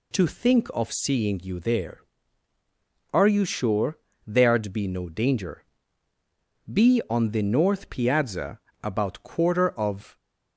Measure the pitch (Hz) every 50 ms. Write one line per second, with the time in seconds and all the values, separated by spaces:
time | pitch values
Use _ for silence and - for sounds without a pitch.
0 | _ _ - - 185 151 - - - 240 254 240 240 - - 117 113 - - -
1 | - - 139 123 107 104 101 90 87 95 92 90 82 117 117 104 85 80 - _
2 | _ _ _ _ _ _ _ _ _ _ _ _ _ _ _ _ _ _ _ _
3 | _ _ - 156 196 214 208 202 202 - - - 131 113 104 104 113 143 160 _
4 | _ _ _ _ _ 107 104 127 127 120 117 117 107 101 95 107 101 95 90 90
5 | 90 85 82 - 113 135 135 107 98 80 - - _ _ _ _ _ _ _ _
6 | _ _ _ _ _ _ _ _ _ _ _ _ _ - 117 185 226 247 254 240
7 | - - 113 117 117 107 104 110 104 101 107 135 170 196 202 190 - _ - -
8 | 120 117 139 156 147 117 95 87 71 71 - _ _ _ _ _ - 107 95 107
9 | 104 95 - - _ - - - 165 175 175 175 180 180 - 117 107 104 101 101
10 | - - _ _ _ _ _ _ _ _ _